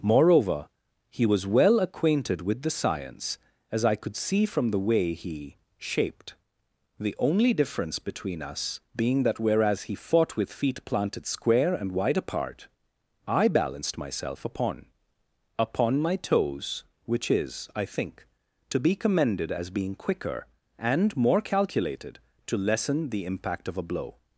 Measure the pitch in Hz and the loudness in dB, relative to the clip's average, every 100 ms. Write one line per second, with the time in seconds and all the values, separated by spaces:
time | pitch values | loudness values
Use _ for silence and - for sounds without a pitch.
0 | 104 117 170 165 98 76 - _ _ _ | 6 6 8 6 4 -2 -6 _ _ _
1 | _ - 113 104 98 113 175 233 185 - | _ 0 4 4 4 4 6 4 0 0
2 | 160 151 - 87 85 117 151 - 110 76 | 2 2 0 -2 -2 -2 -4 -2 -2 -2
3 | 67 - - - _ _ _ 113 113 104 | -6 -10 -10 -10 _ _ _ 0 2 0
4 | - - - 202 208 - 120 101 101 113 | -4 -8 -2 0 2 0 0 0 2 2
5 | 87 80 87 78 71 - _ _ - - | 0 -2 -6 -8 -10 -16 _ _ -6 -2
6 | 98 - - - _ _ _ _ _ _ | -2 -4 -20 -20 _ _ _ _ _ _
7 | 107 - 127 185 247 170 143 - 82 - | -4 0 2 4 2 2 0 -2 -4 -4
8 | - - 98 85 71 73 - - _ - | -8 -6 -6 -6 -8 -8 -10 -10 _ -2
9 | 117 135 120 110 110 107 107 101 - 104 | 0 2 2 2 2 4 2 0 -4 -10
10 | - 165 160 - 98 - 139 123 - 107 | 2 2 2 0 -4 -2 -2 -2 -4 -2
11 | 104 - - - 120 117 160 185 95 92 | -2 -6 -10 -2 2 4 2 -2 -2 0
12 | 101 170 - 87 65 - - _ _ _ | 0 0 -2 -4 -4 -8 -20 _ _ _
13 | _ _ - 123 220 139 71 69 73 - | _ _ -2 2 4 2 0 -4 -8 -8
14 | 71 - 69 69 - - 117 65 - _ | -8 -6 -8 -6 -8 -4 -4 -4 -14 _
15 | _ _ _ _ _ - 113 - 117 135 | _ _ _ _ _ -4 -2 2 2 2
16 | 160 185 - 131 73 69 - - - _ | 0 -4 2 2 2 -4 -10 -10 -14 _
17 | - 117 - 107 69 - - 107 98 - | -4 -4 0 0 0 -10 -10 -6 -4 -4
18 | 98 - _ _ _ _ _ 131 143 196 | -6 -10 _ _ _ _ _ 0 0 0
19 | 214 185 135 92 82 85 90 98 95 98 | 0 2 2 0 -2 -4 -4 -4 -4 -4
20 | - 190 - 60 - _ _ - 113 143 | -4 -4 -4 -8 -10 _ _ -6 -2 2
21 | 208 135 117 180 - 196 196 120 82 67 | 0 2 2 2 2 0 0 0 -2 -4
22 | 71 - _ _ - 110 98 110 - 143 | -12 -16 _ _ -4 -2 2 0 0 -2
23 | 151 107 90 92 98 87 - 90 85 85 | -2 -4 -4 -6 -4 -6 -4 -6 -4 -4
24 | 62 - _ | -6 -12 _